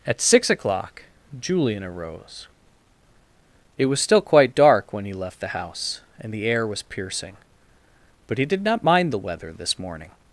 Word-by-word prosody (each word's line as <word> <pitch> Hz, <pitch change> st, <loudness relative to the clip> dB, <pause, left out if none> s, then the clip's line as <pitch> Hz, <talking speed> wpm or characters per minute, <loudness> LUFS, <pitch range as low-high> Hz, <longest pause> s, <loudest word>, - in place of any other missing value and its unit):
At -, -, -2 dB
six -, -, +6 dB
o'clock -, -, -3 dB, 0.4 s
Julian 125 Hz, -, -2 dB
arose. 85 Hz, -3 st, -13 dB, 1.3 s
It 135 Hz, -, +1 dB
was 135 Hz, 0 st, 0 dB
still 215 Hz, +6 st, +5 dB
quite 140 Hz, -8 st, +5 dB
dark 145 Hz, 0 st, +6 dB
when 105 Hz, -1 st, -8 dB
he 100 Hz, -, -9 dB
left 95 Hz, -1 st, -10 dB
the -, -, -6 dB
house, -, -, -6 dB, 0.2 s
and 110 Hz, -, -12 dB
the 105 Hz, 0 st, -6 dB
air 115 Hz, -1 st, 0 dB
was 105 Hz, -1 st, -7 dB
piercing. 95 Hz, -1 st, -8 dB, 0.9 s
But -, -, -5 dB
he 135 Hz, -, +1 dB
did 195 Hz, +7 st, -2 dB
not 225 Hz, +2 st, -1 dB
mind 170 Hz, 0 st, +4 dB
the -, -, -3 dB
weather 85 Hz, -4 st, -10 dB
this 90 Hz, -, -3 dB
morning. 85 Hz, -3 st, -12 dB
110 Hz, 170 wpm, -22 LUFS, 95-145 Hz, 1.3 s, six